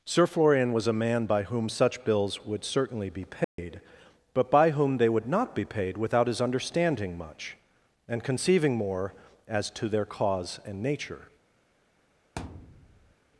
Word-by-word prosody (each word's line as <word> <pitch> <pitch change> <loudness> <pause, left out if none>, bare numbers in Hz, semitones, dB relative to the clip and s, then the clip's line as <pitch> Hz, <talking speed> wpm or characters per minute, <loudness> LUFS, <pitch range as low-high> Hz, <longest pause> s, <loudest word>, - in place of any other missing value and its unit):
Sir 170 - +4
Florian 145 -8 +4
was 115 0 0
a 115 - +3
man 115 +1 0
by 105 -1 +1
whom 115 +1 -3
such 120 +2 +1
bills 100 -5 0
would 105 -1 -6
certainly 120 -7 -2
be 95 0 -10
paid, 85 0 -7 0.5
but 125 - +1
by 155 +3 +7
whom 140 -3 +1
they 115 -2 +5
would 110 0 0
not 245 - 0
be 105 - -3
paid 100 -4 -5
without 120 +2 +2
his 120 +1 -1
understanding 125 - -1
much 80 -4 -12 0.5
and 115 -1 -5
conceiving 145 +2 +3
more 95 -3 -3 0.3
as 105 -2 -2
to 110 +2 -5
their 105 -1 0
cause 95 -3 -3
and 100 -1 -10
nature. 145 +3 -5
115 Hz, 150 wpm, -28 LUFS, 105-130 Hz, 0.5 s, by